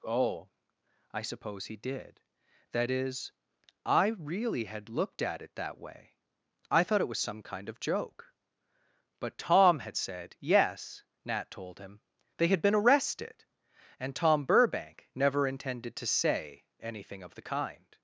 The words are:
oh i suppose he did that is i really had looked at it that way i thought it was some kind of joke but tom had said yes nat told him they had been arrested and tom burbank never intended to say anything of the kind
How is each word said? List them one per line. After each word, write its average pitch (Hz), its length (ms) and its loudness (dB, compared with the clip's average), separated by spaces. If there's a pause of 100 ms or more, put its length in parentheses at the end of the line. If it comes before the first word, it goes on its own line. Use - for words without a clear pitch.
oh 110 460 -2 (640)
i 107 100 -4
suppose 104 460 -8
he 110 80 -10
did 123 460 -10 (500)
that 120 180 0
is 131 420 -4 (540)
i 156 220 4
really 190 580 -2
had 104 240 -10
looked 143 320 -2
at 90 200 -2
it 82 140 -16
that 80 220 -6
way - 380 -16 (560)
i 160 120 4
thought 202 180 2
it 151 60 0
was 117 120 -6
some 107 240 -6
kind 101 260 -8
of 113 100 -12
joke - 540 -4 (840)
but - 180 -6
tom 180 420 6
had 107 180 -8
said 90 440 -8
yes 143 640 2 (200)
nat 113 260 -4
told 92 280 -12
him 101 220 -14 (380)
they 165 100 2
had 170 140 4
been 202 120 4
arrested - 680 2 (540)
and 131 180 -6
tom 156 300 4
burbank 160 680 2
never 139 320 2
intended 127 500 -6
to 123 100 -8
say 85 580 -2 (160)
anything 104 420 -10
of 87 120 -14
the - 80 -14
kind 113 600 -6